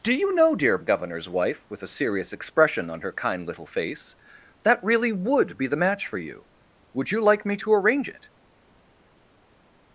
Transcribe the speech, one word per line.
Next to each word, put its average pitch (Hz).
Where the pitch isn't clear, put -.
"Do 240
you 392
know, 320
dear 120
the -
governor's 87
wife 90
with 104
a 95
serious 101
expression 104
on 82
her 95
kind 92
little 82
face, -
"that 240
really 226
would 196
be 135
the 135
match 190
for 101
you: 76
would -
you 208
like 208
me 202
to 214
arrange 220
it?" -